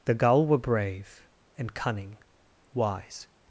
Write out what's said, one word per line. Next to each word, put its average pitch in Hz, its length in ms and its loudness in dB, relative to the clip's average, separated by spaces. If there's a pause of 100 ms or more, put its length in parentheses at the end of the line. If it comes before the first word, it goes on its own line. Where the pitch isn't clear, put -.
The 123 100 2
gull 131 320 4
were 151 100 4
brave, 104 680 -4 (300)
and 117 160 -8
cunning, 101 440 -6 (560)
wise. 104 540 -4 (220)